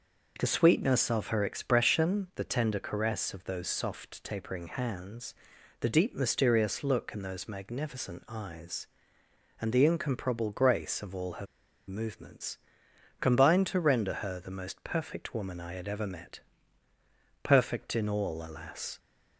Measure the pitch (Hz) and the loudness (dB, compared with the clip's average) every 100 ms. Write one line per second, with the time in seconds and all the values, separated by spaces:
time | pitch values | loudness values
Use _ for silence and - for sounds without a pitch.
0 | _ _ _ - 131 - 165 - 143 127 | _ _ _ -2 0 6 6 6 2 2
1 | - 113 - 110 101 - - 120 - - | 2 0 0 0 0 -4 2 2 4 2
2 | 165 202 190 - 101 - 113 104 - 104 | 2 0 -4 -6 -2 0 2 0 -4 -2
3 | 110 107 - 92 - 92 90 - 107 - | -2 -2 -4 -6 -6 -4 -2 -2 -2 -6
4 | - - - 101 - 92 85 - 123 92 | -12 -14 -6 -6 -4 -8 -6 -4 -2 -4
5 | 92 117 - - - - - _ 120 143 | -8 -10 -12 -14 -20 -20 -20 _ 2 4
6 | 214 151 127 - 127 117 107 - 139 127 | 2 0 0 4 4 4 2 -2 0 0
7 | - 110 95 95 - 101 98 123 151 - | 0 -6 -6 -6 -8 -10 -8 -6 -6 -6
8 | - - - 113 101 80 82 - - _ | -8 -10 -10 -8 -8 -10 -10 -10 -10 _
9 | _ _ _ _ _ _ 113 123 147 170 | _ _ _ _ _ _ 0 4 4 4
10 | 147 123 - 120 110 101 131 98 80 - | -2 -2 -2 -2 -2 4 4 4 -2 -6
11 | 98 92 90 - 101 _ _ _ - 98 | -6 -4 -6 -6 -10 _ _ _ -10 -6
12 | 110 - 85 92 - - _ _ _ _ | -6 -6 -16 -10 -10 -12 _ _ _ _
13 | _ _ 127 123 139 180 185 185 160 123 | _ _ 2 8 8 6 2 2 4 4
14 | 95 85 98 92 92 95 92 - - 165 | 2 -2 -4 -6 -6 -8 -8 -10 -4 -4
15 | - - - 117 95 87 85 92 92 101 | -4 -8 -6 -4 -4 -6 -6 -6 -4 -2
16 | 104 85 - - _ _ _ _ _ _ | -4 -4 -12 -18 _ _ _ _ _ _
17 | _ _ _ _ - 135 - 117 - 113 | _ _ _ _ 4 4 4 -6 -4 -2
18 | 104 104 98 80 80 80 80 - - - | 0 0 -2 -4 -8 -10 -12 -10 -10 -10
19 | _ _ _ | _ _ _